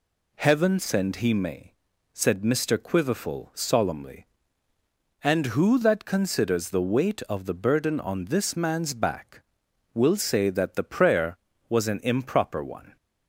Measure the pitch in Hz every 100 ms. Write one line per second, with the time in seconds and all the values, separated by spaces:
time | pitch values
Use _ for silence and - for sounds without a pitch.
0 | _ _ _ - 147 151 185 190 - 104
1 | 95 92 117 107 90 69 - _ _ _
2 | _ - - 95 107 123 - 110 - 175
3 | 139 113 - 69 - - - 120 98 78
4 | 67 - _ _ _ _ _ _ _ _
5 | _ _ 143 160 135 113 196 262 226 214
6 | - 196 190 - 95 90 87 95 92 113
7 | 196 107 - 101 95 87 113 151 156 156
8 | - 95 87 175 - 170 165 165 160 120
9 | 92 64 - - _ _ _ _ _ 113
10 | 131 202 - 110 98 95 92 - - -
11 | 180 98 82 87 _ _ _ 117 107 101
12 | 123 127 131 131 - 78 67 - - _
13 | _ _